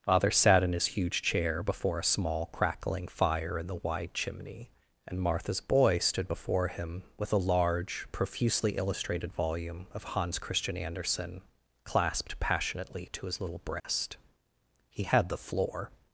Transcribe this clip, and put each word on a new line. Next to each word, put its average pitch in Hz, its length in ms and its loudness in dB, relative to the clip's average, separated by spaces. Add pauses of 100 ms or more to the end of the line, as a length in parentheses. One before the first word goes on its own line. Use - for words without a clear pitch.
Father 95 300 4
sat 92 320 8
in 90 100 2
his 87 140 0
huge 90 340 -2
chair 85 400 -2
before 92 380 -2
a 85 40 -6
small 82 440 0
crackling 90 600 -2
fire 82 520 0
in 82 80 -6
the 90 120 -6
wide 87 360 -4
chimney, 92 560 -8 (360)
and 90 140 -2
Martha's 85 400 0
boy 120 380 6
stood - 280 0
before 90 420 0
him 87 360 -6 (140)
with 104 160 0
a 92 140 4
large, 87 640 2
profusely - 680 0
illustrated 90 560 -2
volume 85 580 -2
of - 120 -8
Hans 90 340 -2
Christian - 400 -2
Andersen 87 640 -4 (420)
clasped - 560 0
passionately - 720 -2
to - 140 -8
his 90 140 -6
little 87 200 -4
breast. - 560 -4 (760)
He - 140 -4
had 98 240 4
the 87 100 -2
floor. - 540 -2 (220)